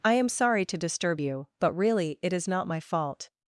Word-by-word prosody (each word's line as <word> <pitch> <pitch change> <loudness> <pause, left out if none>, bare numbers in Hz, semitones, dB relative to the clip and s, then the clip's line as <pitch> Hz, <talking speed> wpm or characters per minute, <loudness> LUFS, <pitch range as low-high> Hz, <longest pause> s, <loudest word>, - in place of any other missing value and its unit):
I 220 +1 +6
am 250 0 +4
sorry 235 -5 +3
to 185 - -4
disturb 170 -1 -1
you, 140 -1 -4
but - - +3
really 185 -5 +1
it 180 +1 -1
is 180 -1 -1
not 185 -1 -1
my 165 -1 -2
fault. 155 -4 -4
180 Hz, 225 wpm, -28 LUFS, 160-210 Hz, -, I